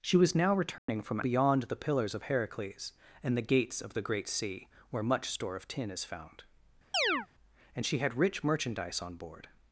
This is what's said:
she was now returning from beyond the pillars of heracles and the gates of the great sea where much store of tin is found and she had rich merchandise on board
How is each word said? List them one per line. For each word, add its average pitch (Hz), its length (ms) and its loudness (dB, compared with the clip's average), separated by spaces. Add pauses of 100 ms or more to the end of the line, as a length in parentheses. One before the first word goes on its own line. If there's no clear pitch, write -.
she - 160 4
was 175 180 8
now 185 200 4
returning 143 460 -2
from 107 200 -2
beyond 131 440 4
the 113 140 -4
pillars 127 380 0
of 104 80 -6
heracles 110 680 -4 (300)
and 123 140 2
the 120 40 2
gates 123 400 2
of 110 120 -10
the 113 80 -2
great 101 260 -2
sea 95 420 -6 (220)
where 110 120 -4
much 123 260 0
store 95 260 -6
of 95 120 -10
tin 113 240 -6
is 92 140 -8
found 82 380 -12 (1300)
and 120 100 -4
she 135 140 -2
had 123 180 0
rich 190 260 2
merchandise 113 580 -2
on 90 140 -8
board 82 340 -14 (220)